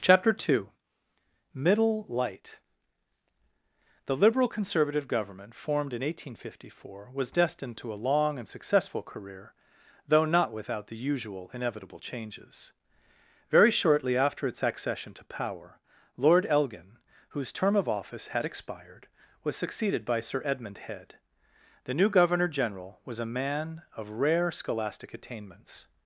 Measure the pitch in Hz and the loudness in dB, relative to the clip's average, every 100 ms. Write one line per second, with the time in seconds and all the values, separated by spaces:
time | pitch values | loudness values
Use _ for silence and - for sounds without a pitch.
0 | - 185 226 214 - 127 98 _ _ _ | 8 8 6 2 2 2 0 _ _ _
1 | _ _ _ _ _ 131 151 208 226 214 | _ _ _ _ _ -2 2 4 2 0
2 | - 123 120 95 - - _ _ _ _ | -4 -2 -2 -6 -16 -18 _ _ _ _
3 | _ _ _ _ _ _ _ _ _ _ | _ _ _ _ _ _ _ _ _ _
4 | - 135 208 240 254 - 196 170 147 147 | -4 4 4 6 0 0 0 2 2 0
5 | 131 120 101 95 104 - - 147 143 120 | 0 -2 -2 -10 -16 -10 -2 0 0 -2
6 | 139 165 143 110 110 - - - - 98 | -4 -4 -10 -10 -12 -12 -18 -16 -14 -14
7 | 107 135 127 175 175 - 127 113 120 104 | -10 -4 0 2 2 0 -8 -8 -8 -4
8 | 120 147 151 143 110 - - 196 - 110 | 0 2 2 -2 -10 -10 2 2 2 -6
9 | - 113 98 95 107 _ _ _ - - | -6 -12 -10 -12 -16 _ _ _ -20 -20
10 | - 151 156 170 131 110 104 110 107 113 | 4 4 6 2 2 -4 -4 -6 -6 -6
11 | 135 139 110 95 92 123 123 107 92 87 | -2 -2 -4 -8 -10 -4 -4 -4 -12 -12
12 | - 123 110 - - - - _ _ _ | -10 -8 -10 -14 -16 -16 -16 _ _ _
13 | _ _ _ _ _ 156 226 - 175 147 | _ _ _ _ _ 6 6 6 4 4
14 | 127 123 139 - 131 - 120 - 135 113 | 4 2 2 2 -4 0 -2 0 -4 -4
15 | 117 - - - 120 92 87 - _ _ | -8 -16 -14 -6 -6 -6 -14 -20 _ _
16 | _ - 139 175 175 147 135 95 92 113 | _ 2 6 6 4 2 2 -6 -18 -20
17 | _ - _ 147 131 - 190 208 135 104 | _ -20 _ -6 -6 0 2 2 2 -2
18 | - 117 - 120 156 - - 90 90 92 | -4 -8 -4 -2 -2 -6 -8 -12 -12 -20
19 | - _ - _ 151 127 - - 214 135 | -20 _ -20 _ -4 -2 -4 -2 0 0
20 | 110 117 - 135 143 135 110 98 - 98 | 0 -2 0 -2 -2 -4 -6 -10 -12 -12
21 | 90 - _ _ _ _ _ _ - 139 | -14 -20 _ _ _ _ _ _ -6 2
22 | 202 190 175 175 175 139 117 95 92 - | 4 6 6 4 0 0 0 -2 -12 -14
23 | - 113 113 123 135 147 160 160 - - | -8 -6 -4 -2 -2 -2 -4 -10 -12 -10
24 | 104 110 143 170 175 - - 110 107 - | -8 0 2 2 0 -2 -2 -2 -2 -6
25 | - 117 - 117 101 95 - - - _ | -12 -12 -10 -12 -12 -16 -14 -16 -16 _